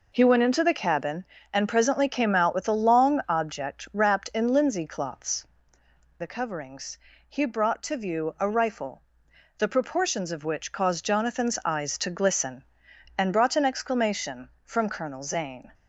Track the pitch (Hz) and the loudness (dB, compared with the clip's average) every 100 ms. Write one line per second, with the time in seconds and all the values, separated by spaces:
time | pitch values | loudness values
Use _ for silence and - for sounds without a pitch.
0 | _ - 247 240 247 254 330 339 185 156 | _ 4 6 6 4 4 2 0 0 0
1 | 147 160 - - _ 202 208 233 233 262 | 0 -6 -10 -20 _ -2 2 2 2 2
2 | 277 - 220 190 175 190 208 214 226 240 | 0 0 2 4 4 2 -2 2 4 6
3 | 269 294 - 165 156 147 139 - - 202 | 6 2 0 -2 -2 -6 -8 -8 -10 0
4 | 208 196 - 226 233 269 294 202 156 - | 2 2 -2 -2 2 2 2 0 -6 -6
5 | 135 - - - - _ _ _ _ _ | -6 -6 -8 -8 -10 _ _ _ _ _
6 | _ _ 170 233 247 175 131 135 - - | _ _ -10 -6 -6 -6 -10 -14 -14 -16
7 | - - _ - 285 220 214 - - 294 | -20 -20 _ -4 -2 0 0 0 -4 -6
8 | 202 160 156 - 202 226 226 - 135 - | -4 -2 -4 -2 0 2 0 -2 -12 -12
9 | _ _ _ _ _ _ 214 262 - 339 | _ _ _ _ _ _ 0 0 0 -2
10 | 370 220 175 160 151 151 - - 196 175 | 0 -2 -4 -4 -4 -4 -6 0 0 0
11 | - 208 233 240 240 226 165 156 147 - | 0 0 0 -2 -2 -2 -2 -2 -4 -6
12 | 185 175 196 196 135 127 _ _ _ - | -6 0 0 2 -6 -8 _ _ _ -20
13 | - - 190 202 247 311 277 254 - 254 | -10 -2 2 4 4 2 0 -2 -4 0
14 | 220 196 - 123 127 _ _ 233 214 - | 0 -2 -6 -10 -14 _ _ -2 -2 -4
15 | 156 131 143 170 143 127 - _ | -8 -8 -6 -6 -6 -10 -20 _